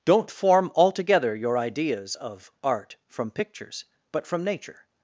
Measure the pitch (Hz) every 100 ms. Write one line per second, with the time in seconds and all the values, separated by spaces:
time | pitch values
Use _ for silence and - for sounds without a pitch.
0 | - 208 208 - 196 185 185 - 185 190
1 | 180 185 123 107 120 120 120 117 156 107
2 | 98 - 127 98 - _ 139 113 - -
3 | _ - 113 - 208 - 107 - - _
4 | _ 156 - 175 185 180 - - _ _